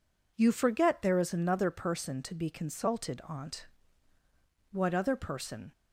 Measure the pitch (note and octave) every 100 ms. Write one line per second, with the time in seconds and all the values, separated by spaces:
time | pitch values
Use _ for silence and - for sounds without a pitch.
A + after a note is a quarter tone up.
0 | _ _ _ - A3+ - B3 A3 E4+ -
1 | G3 F#3 F3 F3 F3 F#3 F#3 - F3+ E3+
2 | - C3 - E3 D#3+ - D#3 - G3+ A#3
3 | - B2 - D3 D3+ - - _ _ _
4 | _ _ _ _ _ _ _ F#3+ F#3 F3+
5 | G3 B3+ - C#3 - A2 B2+ _ _